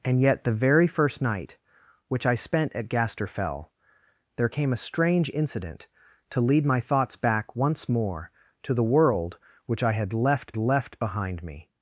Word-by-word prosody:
And 125 0 +2
yet 135 +1 +4
the 120 - +1
very 140 +9 +5
first 150 -5 0
night 110 -9 -3 0.5
which 130 -2 -3
I 125 -1 +4
spent 155 +4 -1
at 115 -2 -6
Gaster 115 -4 -1
Fell 80 -7 -6 0.6
there 120 -1 +1
came 140 +1 -1
a 120 - -3
strange 170 -2 +2
incident 130 - -4 0.4
to 125 - -2
lead 140 +5 +4
my 130 -3 +3
thoughts 130 -1 0
back 110 -1 -1
once 140 +4 -1
more 105 -9 -2 0.3
to - - -2
the 120 -1 +1
world 115 - +3 0.3
which 115 +1 -2
I 115 -1 +3
had 105 -1 -3
left 130 +2 0
left 125 +4 0
behind 95 -6 -4
me. 80 -2 -14
120 Hz, 175 wpm, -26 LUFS, 110-140 Hz, 0.6 s, very